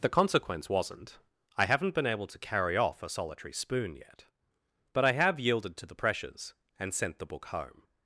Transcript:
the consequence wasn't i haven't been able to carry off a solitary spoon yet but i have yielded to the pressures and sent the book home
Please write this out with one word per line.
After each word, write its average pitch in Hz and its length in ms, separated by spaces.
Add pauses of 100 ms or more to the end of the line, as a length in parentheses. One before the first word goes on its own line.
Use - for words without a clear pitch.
the 123 80
consequence 147 580
wasn't 92 520 (380)
i - 80
haven't 196 280
been 147 140
able 104 200
to - 120
carry 92 360
off 101 280
a 82 60
solitary 80 440
spoon 110 420
yet - 300 (680)
but 131 120
i 131 60
have 160 280
yielded 113 380
to - 80
the - 100
pressures - 580 (260)
and 95 140
sent 87 260
the 85 60
book - 200
home 71 380 (220)